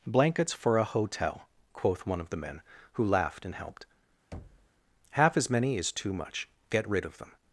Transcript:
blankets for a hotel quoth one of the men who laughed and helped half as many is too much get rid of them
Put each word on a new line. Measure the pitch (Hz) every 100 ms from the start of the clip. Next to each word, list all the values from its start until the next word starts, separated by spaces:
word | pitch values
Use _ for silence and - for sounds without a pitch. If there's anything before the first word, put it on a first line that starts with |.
blankets | - 120 156 165 165
for | - 117 113
a |
hotel | 110 113 107 - 82 - - _ _
quoth | - 101 90 -
one | 90
of | 82
the | 82
men | 73 76 - - -
who | -
laughed | 107 95 76 -
and | 95
helped | 82 98 - - _ _ _ _ - - - _ _ _ _ _
half | - 160 156
as | 127
many | 120 131 113
is | 85
too | - 101
much | 95 76 - - _ _
get | 110 104
rid | 98
of | 82 -
them | - - _